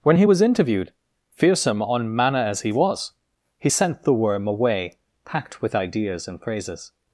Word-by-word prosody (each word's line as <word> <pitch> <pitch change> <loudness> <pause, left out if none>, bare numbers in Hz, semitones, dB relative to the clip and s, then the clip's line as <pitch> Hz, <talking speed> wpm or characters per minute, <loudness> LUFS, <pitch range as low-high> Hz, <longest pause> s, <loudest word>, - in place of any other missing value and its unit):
When 155 +2 +6
he 190 - +7
was 205 -1 +6
interviewed, 125 - +1 0.4
fearsome 165 - +2
on 120 -2 -2
manner 130 +2 +2
as 100 -4 -2
he 110 - -2
was, 170 - 0 0.4
he - - 0
sent 180 -6 +1
the 140 - +4
worm 105 -4 0
away 105 -5 -1 0.3
packed - - -8
with - - -3
ideas 95 -1 -3
and 90 -2 -12
phrases. 110 -5 -8
115 Hz, 170 wpm, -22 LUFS, 100-155 Hz, 0.4 s, he